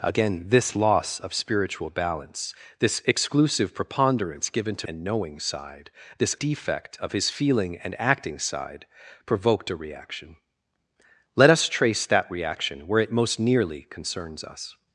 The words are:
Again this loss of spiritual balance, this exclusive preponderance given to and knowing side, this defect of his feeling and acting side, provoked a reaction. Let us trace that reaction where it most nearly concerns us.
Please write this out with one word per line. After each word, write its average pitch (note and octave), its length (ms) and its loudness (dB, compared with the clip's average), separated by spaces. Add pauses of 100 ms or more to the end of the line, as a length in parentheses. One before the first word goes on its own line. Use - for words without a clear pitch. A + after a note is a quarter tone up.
Again F2+ 460 0
this A#2+ 280 4
loss G#2 440 2
of - 120 -10
spiritual F#2+ 600 -4
balance, E2+ 640 -6 (240)
this - 260 0
exclusive C#3+ 720 2
preponderance G#2 760 0
given G#2+ 280 -2
to - 100 -8
and E2 180 -10
knowing F2+ 380 -4
side, C#2+ 500 -8 (280)
this - 200 0
defect - 600 -4
of - 140 -6
his G2+ 180 -2
feeling A2 500 0
and - 200 -8
acting A2 400 0
side, C#2+ 480 -8 (400)
provoked G#2+ 440 0
a F2 80 -6
reaction. D#2 580 -14 (1000)
Let C3+ 120 12
us D#3+ 200 4
trace - 360 2
that G2 240 4
reaction D#2+ 560 -6
where G#2 140 2
it A2 140 0
most A#2 260 0
nearly A2 440 2
concerns D#2+ 600 -10
us. - 320 -16 (200)